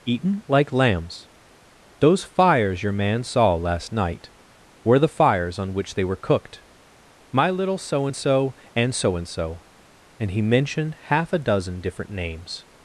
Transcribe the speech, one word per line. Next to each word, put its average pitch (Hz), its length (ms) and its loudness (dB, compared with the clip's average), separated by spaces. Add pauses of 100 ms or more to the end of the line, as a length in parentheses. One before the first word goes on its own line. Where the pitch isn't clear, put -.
Eaten 180 440 -2
like 143 240 2
lambs. 107 560 0 (720)
Those 170 240 4
fires 117 580 2
your 104 120 -2
man 101 300 0
saw 110 320 2
last 85 360 -4
night 90 400 -4 (500)
were 123 180 4
the 151 100 2
fires 92 500 2
on 95 140 -4
which 95 220 -4
they 95 100 0
were 92 200 -6
cooked, - 380 -2 (720)
my 143 180 2
little 190 260 -2
so 139 300 -2
and 139 100 -4
so 135 420 0 (200)
and 123 180 0
so 95 220 0
and 85 120 -6
so," 82 340 -8 (580)
and 104 120 -4
he 107 100 -2
mentioned 143 640 0
half 160 280 0
a 180 80 0
dozen 92 400 -2
different 92 320 -8
names. 85 540 -10 (180)